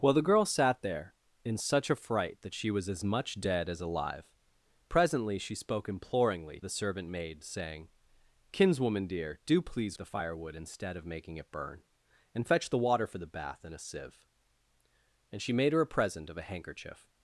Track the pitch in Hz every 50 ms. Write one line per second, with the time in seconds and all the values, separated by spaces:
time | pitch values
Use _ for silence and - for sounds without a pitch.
0 | 139 139 139 156 156 170 208 220 208 - - - 139 127 127 _ - 98 85 73
1 | 85 95 _ _ _ _ _ _ _ 117 113 104 - - 143 143 135 - 151 -
2 | - - 117 104 92 - - _ - 95 - - - 110 104 101 90 98 95 85
3 | 104 98 104 123 - - - 104 92 95 92 87 85 87 87 80 87 85 82 78
4 | 73 73 71 71 - _ _ _ _ _ _ _ _ _ _ _ _ _ - 165
5 | 175 165 - 131 113 107 101 95 - - 110 - - - 117 107 - - 98 90
6 | - - - 123 123 113 95 85 80 76 - - - 92 - - 107 101 92 95
7 | 90 85 90 87 85 80 80 76 - - - 101 85 80 78 78 80 - _ _
8 | _ _ _ _ _ _ _ _ _ _ - - 196 190 165 127 131 117 104 101
9 | 98 87 92 85 80 76 76 - _ - 151 180 165 - - 123 113 101 - -
10 | 95 - - 101 92 82 82 80 82 80 78 80 80 - - - 104 92 87 87
11 | 80 85 85 80 - - 80 78 78 _ - 76 71 71 69 - _ _ _ _
12 | _ _ _ _ _ _ _ 117 120 - 165 170 - - - 123 120 120 123 113
13 | 110 - - 92 85 78 - 87 76 69 69 _ - 82 80 78 - - - 76
14 | 69 65 - _ _ _ _ _ _ _ _ _ _ _ _ _ _ _ _ _
15 | _ _ _ _ _ _ - 107 - - 123 120 135 147 151 165 156 - - -
16 | 113 95 - 82 78 - 80 85 85 - 95 87 80 - - - - 78 73 -
17 | _ _ _ _